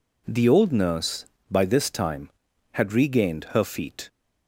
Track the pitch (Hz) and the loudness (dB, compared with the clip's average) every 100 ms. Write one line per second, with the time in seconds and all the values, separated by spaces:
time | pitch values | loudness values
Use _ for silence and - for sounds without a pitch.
0 | _ _ - 113 120 160 220 120 90 82 | _ _ -6 2 4 6 4 2 0 -2
1 | - - - _ _ 95 95 127 - - | -6 -10 -16 _ _ 0 2 0 -2 -4
2 | 85 73 71 _ _ _ _ - 101 110 | -6 -6 -12 _ _ _ _ -4 0 2
3 | 143 127 95 78 - 117 98 - 76 - | 2 2 0 -4 -2 -2 -2 -6 -10 -12
4 | - _ _ _ | -18 _ _ _